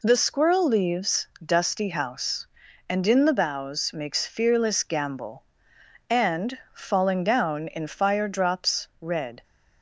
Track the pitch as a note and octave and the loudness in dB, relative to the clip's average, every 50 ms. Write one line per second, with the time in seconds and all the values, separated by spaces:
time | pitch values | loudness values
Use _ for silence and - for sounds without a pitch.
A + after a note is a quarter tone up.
0 | - G#3 B3 A#3+ - - - C#4 D4+ E4 F4+ F#4+ F#4 C#4+ A3+ G#3 F#3 F3 F3 F3+ | 6 4 4 4 4 -2 0 2 4 4 4 4 4 4 4 2 2 2 0 -2
1 | G3 - - - - _ _ - E3 D3+ F3 E3+ F3 - - - G#3+ G3 D#3+ D#3 | -2 -2 -4 -4 -6 _ _ -18 -2 2 2 2 2 0 -4 -4 -4 -4 -2 -4
2 | C#3 B2 B2+ - - - - - - _ _ - - - - - _ - F#3 F#3+ | -6 -6 -6 -8 -6 -6 -6 -8 -10 _ _ -20 -20 -20 -20 -20 _ -4 -2 0
3 | F3 G3+ A#3+ C4 C#4+ D#4 C#4+ G#3 F3 D3+ C#3+ C#3 C#3 C3+ D3 - - - - D#3+ | 2 4 4 6 6 4 4 2 0 0 -2 -6 -6 -6 -6 -6 -6 -6 -6 -6
4 | D3 D3 - - - - - - A3+ A#3 A#3+ A#3 A3+ A3 G3+ - - _ E3 D3+ | -8 -4 -4 -6 -6 -6 -4 0 2 2 2 2 2 0 0 -2 -4 _ -2 -2
5 | D3 C#3+ C#3 B2+ A#2+ G#2 A#2+ - _ _ _ _ _ _ _ _ - - - - | -2 -2 -4 -6 -8 -10 -12 -16 _ _ _ _ _ _ _ _ -20 -20 -20 -20
6 | _ _ A#3 B3 A3+ F#3 E3 E3 F#3+ B3 C4 - - _ _ - - - G#3 F#3 | _ _ 0 2 2 2 0 0 -4 -6 -6 -10 -16 _ _ -20 -4 0 0 2
7 | F#3+ F#3+ F#3+ F#3 F3 G3 A#3 B3+ F#3+ D#3+ D3+ D3+ D#3+ E3 - E3 D#3 D3+ - - | 2 2 2 0 2 2 2 2 2 0 -2 -4 -6 -8 -6 -8 -8 -8 -2 0
8 | G3 G3 G3+ G#3 G#3 G#3 F#3+ G3 F#3 F3 F#3 F#3 - - - - - _ _ _ | 0 2 2 0 -2 -4 -2 0 0 0 0 -2 -4 -4 -4 -4 -8 _ _ _
9 | E3 E3 F3 D#3+ C#3 A#2+ A2+ - _ _ _ _ _ _ _ _ | -6 -4 -4 -4 -4 -6 -10 -14 _ _ _ _ _ _ _ _